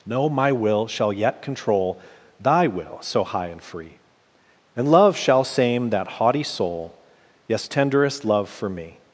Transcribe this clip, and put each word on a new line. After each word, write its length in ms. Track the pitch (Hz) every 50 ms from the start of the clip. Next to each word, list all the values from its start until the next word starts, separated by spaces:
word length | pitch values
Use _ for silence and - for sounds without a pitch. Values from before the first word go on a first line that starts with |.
| _
No 240 | 98 113 131 143 156
my 220 | 147 135 131 139
will 360 | 135 123 107 107 107 104 113
shall 260 | 110 - - 117 104 101
yet 280 | 101 107 123 - -
control 580 | - 139 135 - - 120 104 98 92 92 95 - - - - - - _ _ _
Thy 280 | - 131 151 175 180
will, 300 | 139 95 90 78 73 - -
so 220 | - - - 117 95
high 240 | - - 98 90
and 140 | 87 85 82
free, 380 | - - - 85 82 82 - _ _ _ _ _ _ _ _ _ _ _ _ _ _ _ _
And 140 | 120 127 143
love 260 | 160 180 208 202 175
shall 280 | - - - 131 131
same 480 | 131 - - - 127 120 120 123 123 117
that 180 | 107 95 92
haughty 360 | - - - 113 117 131 147 147
soul 520 | - - - 104 87 87 85 82 85 - - _ _ _ _ _ _ _ _ _
Yes 200 | - 110 107 -
tenderest 560 | - - 147 139 139 135 139 143 139 139 - -
love 240 | 107 104 104 101
for 220 | 95 - - 117 98
me. 300 | 92 87 82 82 85 - _ _